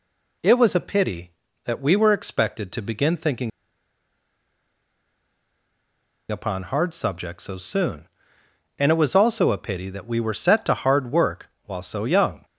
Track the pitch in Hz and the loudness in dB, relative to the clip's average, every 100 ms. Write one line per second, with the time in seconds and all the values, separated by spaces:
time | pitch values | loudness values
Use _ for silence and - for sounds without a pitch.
0 | _ _ _ _ 175 240 233 180 - 202 | _ _ _ _ 4 6 4 2 0 0
1 | 143 87 87 _ _ _ - 120 139 202 | 0 -4 -10 _ _ _ -6 -2 2 4
2 | 214 208 - - 110 - 95 - 101 107 | 4 2 -2 0 0 -2 -6 -6 -6 -2
3 | 147 170 160 120 120 _ _ _ _ _ | -2 0 -2 -2 -6 _ _ _ _ _
4 | _ _ _ _ _ _ _ _ _ _ | _ _ _ _ _ _ _ _ _ _
5 | _ _ _ _ _ _ _ _ _ _ | _ _ _ _ _ _ _ _ _ _
6 | _ _ - 104 113 95 90 139 175 - | _ _ -6 -4 -2 -4 -2 -2 -2 -2
7 | 104 90 87 85 - 92 - 196 160 78 | -4 -4 -8 -8 -8 -8 -4 -2 -2 -4
8 | 80 _ _ _ _ _ _ _ 143 160 | -14 _ _ _ _ _ _ _ 2 2
9 | 147 190 226 - 160 101 - 90 95 95 | 4 4 4 2 2 0 -2 -6 -6 -8
10 | 113 117 113 107 - 220 - 127 135 139 | -4 -2 -2 0 2 2 2 0 2 0
11 | 127 151 131 - - _ - 92 - 104 | 2 0 0 -2 -16 _ -10 -8 -6 -4
12 | 117 185 147 78 _ | 0 2 0 -4 _